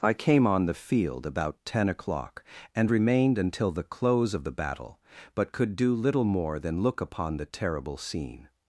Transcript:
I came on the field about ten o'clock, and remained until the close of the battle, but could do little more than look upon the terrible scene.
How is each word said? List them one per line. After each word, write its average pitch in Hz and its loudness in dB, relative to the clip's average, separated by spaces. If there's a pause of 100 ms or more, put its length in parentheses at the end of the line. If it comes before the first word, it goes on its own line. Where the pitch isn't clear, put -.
I 110 2
came 143 6
on 95 4
the 85 0
field 71 -2
about 76 -2
ten 104 2
o'clock, 80 -6 (320)
and 113 2
remained 123 4
until 92 0
the 82 -4
close 120 0
of 76 -4
the 69 -6
battle, 67 -8 (340)
but 104 -2
could 110 0
do 123 2
little 123 0
more 82 0
than 82 -2
look 123 0
upon 80 -4
the 76 -6
terrible 76 -6
scene. 62 -10 (200)